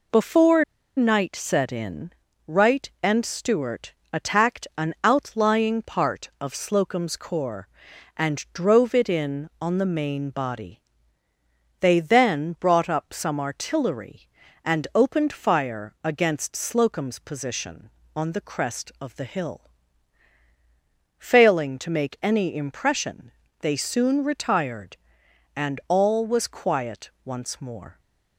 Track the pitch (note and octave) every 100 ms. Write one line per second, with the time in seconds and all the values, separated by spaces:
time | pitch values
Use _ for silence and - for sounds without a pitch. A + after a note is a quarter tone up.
0 | _ A3+ - E4 E4 E4 D4+ _ _ -
1 | A#3 G#3+ F#3+ - - D#3+ C3 A#2+ G#2+ D#2
2 | E3 _ _ _ - D#3+ A3 C4+ - _
3 | F#3+ A3 A3+ - - G3 B2+ A2 - _
4 | _ D#3+ - G3+ A3+ - - - D#3 -
5 | G#3+ C#4 - A3 G#3+ A3 A3 A3+ - -
6 | C#3+ F#2+ - _ C3+ - - G3+ F#3 F3+
7 | E3+ - - E3+ C3 G2+ - _ - -
8 | - - D#3 C#3+ - - F3+ A3+ A#3+ B3
9 | A#3 E3+ D3 C#3 D3+ _ E3 F#3 F#3+ E3
10 | D3 C#3+ C#3+ C3+ C3 A#2+ F#2 - _ _
11 | _ _ _ _ _ _ _ _ F#3 E3+
12 | D#3 A#3 A#3+ D3 D#3 E3+ F#3 E3+ E3 D#3
13 | _ - E3 D3 C#3 - - D#4+ A#3 A#2+
14 | G2 - _ _ _ _ D#3 D#3+ C#3+ -
15 | C4 D#4 D4 - - E3 C3 A2 G#2 _
16 | D#3+ D3+ E3 D3+ - - - A#3 A3+ -
17 | C3+ - - C#3 C3 - F2+ E2 - _
18 | _ D#3 D#3+ F3+ - - B2+ - - _
19 | C3 - C3 G3 D#3+ - _ _ _ _
20 | _ _ _ _ _ _ _ _ _ _
21 | _ _ - B3 A3+ F3 C#3+ C3 - D#3+
22 | C#3+ - G3 A3 F3+ B2+ C#3+ - C#4 -
23 | - - A#2+ _ _ _ D#3 C#3+ - A#3+
24 | B3 C#4+ C#4+ C#4+ - F#3+ C#3 A2+ F#2+ -
25 | _ _ _ _ _ - D3 C3+ _ F#3
26 | G3+ A3 A3 A#3 - - F#3+ D3 A#2+ G#2+
27 | - _ - B2+ A#2+ - C3 A2+ - -
28 | _ _ _